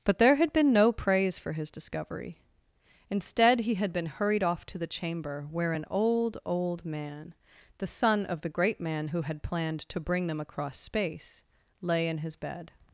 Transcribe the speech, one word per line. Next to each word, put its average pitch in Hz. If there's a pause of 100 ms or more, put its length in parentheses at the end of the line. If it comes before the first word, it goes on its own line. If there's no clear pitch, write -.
But 196
there 254
had 302
been 302
no 220
praise 190
for -
his 156
discovery. - (720)
Instead 226
he 220
had 185
been 170
hurried 208
off 175
to -
the 165
chamber 147
where 165
an 156
old, 226
old 175
man, 151 (460)
the 190
son 214
of 160
the 165
Great 180
Man 156
who 165
had 151
planned 160
to -
bring 175
them 156
across 147
space, - (380)
lay 165
in 165
his 156
bed. 151 (200)